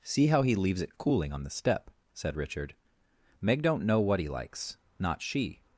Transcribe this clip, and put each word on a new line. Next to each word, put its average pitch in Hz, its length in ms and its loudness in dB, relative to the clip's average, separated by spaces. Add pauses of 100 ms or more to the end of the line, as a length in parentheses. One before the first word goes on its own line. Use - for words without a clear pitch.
"See 143 240 2
how 151 140 4
he 127 140 4
leaves 95 260 2
it - 160 -8
cooling 92 340 0
on 71 120 -8
the 71 80 -10
step!" - 400 -2 (200)
said - 240 -6
Richard. 73 380 -6 (680)
"Meg 127 220 0
don't 160 200 2
know 110 160 4
what 101 220 2
he 73 80 -4
likes. - 480 -10 (200)
Not 87 240 -2
she!" - 400 -4 (160)